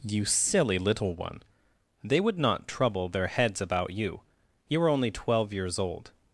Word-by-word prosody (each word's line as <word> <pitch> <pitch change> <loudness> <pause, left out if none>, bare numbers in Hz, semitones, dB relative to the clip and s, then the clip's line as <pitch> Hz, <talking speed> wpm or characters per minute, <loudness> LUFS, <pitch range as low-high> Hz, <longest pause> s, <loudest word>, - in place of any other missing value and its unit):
"You 105 -2 -2
silly 100 -2 +4
little 100 -1 0
one, - - -10 0.6
they - - +3
would 205 -2 0
not 130 -7 +1
trouble 105 -8 -1
their 95 0 -2
heads 115 -4 0
about 90 -1 -2
you, 105 0 -5 0.5
you 155 +2 +1
are 165 - +5
only 130 -6 +1
twelve 110 0 -1
years 95 -3 -4
old." 95 -3 -5
105 Hz, 170 wpm, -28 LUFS, 95-120 Hz, 0.6 s, are